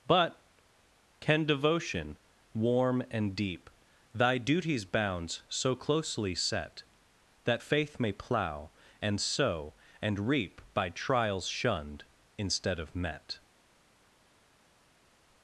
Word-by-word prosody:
But, - - +5 0.8
can 155 +1 +4
devotion, 150 - +1 0.4
warm 125 +3 +3
and 105 -4 -1
deep, 95 -5 -4 0.4
Thy 125 +3 +4
duty's 150 - +1
bounds 90 -4 -1
so 130 -1 +1
closely 150 - 0
set, 85 - -1 0.6
That 120 -1 +1
faith 150 0 +1
may 110 -5 +1
plough, - - -3 0.3
and 105 -1 0
sow, - - +1 0.3
and 105 +1 -1
reap 135 - +1
By 95 - +2
trials 100 -2 +1
shunned, 75 - -2 0.3
instead 95 -2 0
of 80 0 -10
met? 85 -6 -6
110 Hz, 100 wpm, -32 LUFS, 95-130 Hz, 0.8 s, But